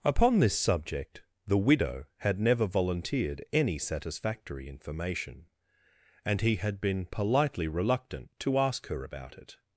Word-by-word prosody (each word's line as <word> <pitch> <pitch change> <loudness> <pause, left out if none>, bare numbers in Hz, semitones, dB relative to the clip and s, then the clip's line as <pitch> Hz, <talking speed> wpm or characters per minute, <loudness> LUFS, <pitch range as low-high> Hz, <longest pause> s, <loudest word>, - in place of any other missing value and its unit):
Upon 235 -2 +5
this 110 - +5
subject 80 -2 -1 0.2
the 100 -2 +3
widow 95 - +3
had 100 -2 0
never 115 +1 +4
volunteered 90 -6 -1
any - - +3
satisfactory 110 -12 -5
information, 80 +5 -6 0.8
and 105 0 0
he 115 -1 +3
had 105 0 -4
been 95 -3 -1
politely 105 - +1
reluctant 125 +11 -2
to 135 0 +1
ask 135 -2 +1
her 65 - -5
about 65 0 -12
it. - - -18
100 Hz, 135 wpm, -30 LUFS, 80-115 Hz, 0.8 s, Upon